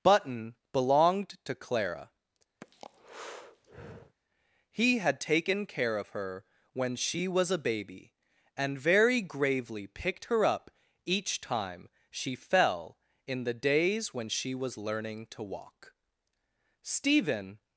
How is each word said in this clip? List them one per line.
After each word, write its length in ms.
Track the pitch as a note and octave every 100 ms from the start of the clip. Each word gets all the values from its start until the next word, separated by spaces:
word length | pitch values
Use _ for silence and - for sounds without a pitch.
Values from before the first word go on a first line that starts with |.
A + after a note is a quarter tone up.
Button 520 | F3+ G3+ C#3+ A#2+ A2+ - _
belonged 640 | C3+ B2+ C#3+ E3 G3 G3+ -
to 80 | -
Clara. 580 | B2+ - A#2+ F#2+ D#2 C#2+ _ _ _ _ _ - _ - _ - - - - - _ _ - - - - _ _ _ _ _ _
He 260 | - B3 A#3+
had 240 | F3 C3
taken 440 | - D#3+ E3 G3+ G#3
care 300 | - A#2+ G#2
of 120 | G2
her 360 | G#2+ F#2+ F#2 _ _ _
when 220 | B2+ B2+
she 320 | B2 - E3 F#3
was 240 | F#3 F3
a 80 | F3+
baby, 540 | B2+ A2 F#2 F#2 - _ _ _ _ -
and 220 | C#3 C#3
very 420 | C#3+ G3 A3+ B3+
gravely 640 | F3+ C#3 C#3 C3 A#2 G#2+ G2
picked 380 | - F3+ -
her 200 | - A3+
up 260 | F3 G#2+ - _ _ _
each 360 | - G3 G3 -
time 480 | - A#2+ F#2+ F2+ F#2 _ _
she 260 | - -
fell 600 | B2+ - F#3 C#3+ F2 E2+ - _ _ -
in 180 | B2+
the 100 | A#2+
days 600 | A#2 C#3 D3 F3 G#3+ G#3+
when 140 | B2+ A2
she 260 | - C3
was 240 | C3 C3 A2
learning 480 | G#2 A2 A2 A2 A2+
to 140 | -
walk. 520 | G#2 F2 F#2+ _ - _ _ _ _ _ _ _ _ _
Stephen 760 | - - C#4 D4 E3+ A2+ F#2+ G#2 _